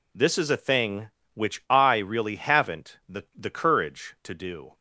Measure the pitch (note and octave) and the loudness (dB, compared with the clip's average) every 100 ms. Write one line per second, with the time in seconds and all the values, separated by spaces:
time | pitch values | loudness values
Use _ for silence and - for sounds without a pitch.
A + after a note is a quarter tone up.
0 | _ G2 D#3 G3 D3+ C3+ - C3 A2+ G2+ | _ 0 2 2 0 -2 2 0 0 -4
1 | A2 _ _ - G#2+ - _ C3+ C3+ A2+ | -10 _ _ -4 -4 -4 _ 4 6 2
2 | G2 A2+ G#2+ G2+ - D3 B2 D#2+ - - | 0 -4 -4 -6 2 2 2 -6 -12 -20
3 | - G2 - - G#2+ - E3+ C#3 D#2 C#2 | -12 -12 -12 -10 -10 -2 0 2 -2 -10
4 | - - - F2 F#2 E2+ C2+ _ | -20 -16 -14 -10 -10 -12 -16 _